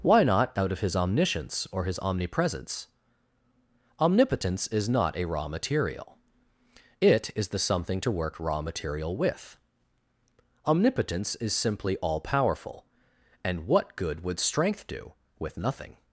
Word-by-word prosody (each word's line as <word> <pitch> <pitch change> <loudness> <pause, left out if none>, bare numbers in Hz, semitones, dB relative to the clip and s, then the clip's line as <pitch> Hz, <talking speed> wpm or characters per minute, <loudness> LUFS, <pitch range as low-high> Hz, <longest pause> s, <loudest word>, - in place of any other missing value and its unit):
Why - - +8
not - - +3
out 95 0 +1
of 95 - -3
His 100 -4 -1
omniscience, 95 - +1
or 95 -1 -3
His 95 -2 -3
omnipresence? 90 -2 -2 1.1
Omnipotence 165 - +3
is 105 0 -1
not 125 -1 +2
a 90 +1 -2
raw 80 -3 -3
material. 140 - -3 0.8
It - - +6
is 105 -4 -2
the 100 - -3
something 95 -1 0
to 120 - +1
work 80 -6 -4
raw 80 -2 -2
material 80 +1 -5
with. - - -2 1.1
Omnipotence 155 - +2
is 110 -3 -2
simply 100 -4 0
all 80 -1 -2
powerful, 140 -1 -1 0.6
and 85 -3 -3
what - - +2
good 80 +3 -4
would 90 -1 -4
strength 200 - +1
do - - -11 0.2
with - - -8
nothing? - - -5
95 Hz, 140 wpm, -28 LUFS, 85-120 Hz, 1.1 s, Why